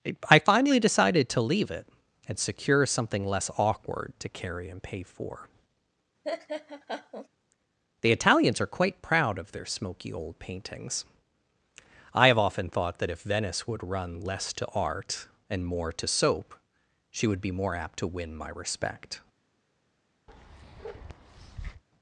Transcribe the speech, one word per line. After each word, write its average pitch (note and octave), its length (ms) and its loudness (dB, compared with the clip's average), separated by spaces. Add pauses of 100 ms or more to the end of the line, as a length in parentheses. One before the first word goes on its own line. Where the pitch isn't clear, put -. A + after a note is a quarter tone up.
(280)
I D#3 100 12
finally B3+ 400 6
decided G3 500 4
to - 120 0
leave C#3+ 280 0
it E2 180 -8 (400)
and F2+ 120 -6
secure C#3 460 2
something A2 400 -2
less G2 300 -2
awkward - 640 -2
to - 100 -10
carry F2 380 -8
and F#2 140 -12
pay F#2+ 220 -10
for. - 460 -12 (2500)
The A2+ 100 6
Italians G3 500 4
are G2 40 2
quite - 360 -2
proud C3+ 360 0
of E2+ 140 -12
their F2+ 140 -12
smoky G#2 480 -8
old E2 260 -8
paintings. - 640 -10 (1080)
I B2 140 8
have A#2+ 100 8
often G2 320 0
thought F2 300 -2
that F#2 100 -2
if E2+ 120 -8
Venice G2+ 460 -4
would A2 160 -6
run F2+ 360 -6
less F#2+ 340 -6
to - 140 -6
art F2 600 -4 (220)
and F2+ 160 -2
more E2+ 280 -2
to - 120 -8
soap, - 480 0 (560)
she - 160 -2
would G2 160 0
be G2 100 -4
more F2+ 220 -2
apt E2 240 -6
to G2+ 80 -2
win E2 280 -6
my D2+ 160 -10
respect. - 720 -8 (2750)